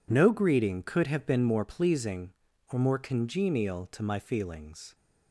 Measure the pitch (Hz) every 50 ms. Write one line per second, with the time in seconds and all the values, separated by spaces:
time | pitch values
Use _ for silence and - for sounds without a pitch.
0 | _ - 110 131 170 233 226 - 202 180 143 127 110 101 92 92 - - - 175
1 | 165 139 147 143 - - 135 123 123 117 113 110 104 - - - 175 180 165 139
2 | 117 107 95 90 90 92 _ _ _ _ _ _ _ _ - 123 127 131 135 131
3 | 131 - 131 120 120 117 117 180 202 190 160 120 104 98 90 87 92 - - -
4 | 110 104 104 98 - - 127 110 98 87 82 80 76 76 78 - - - - _
5 | _ _ _ _ _ _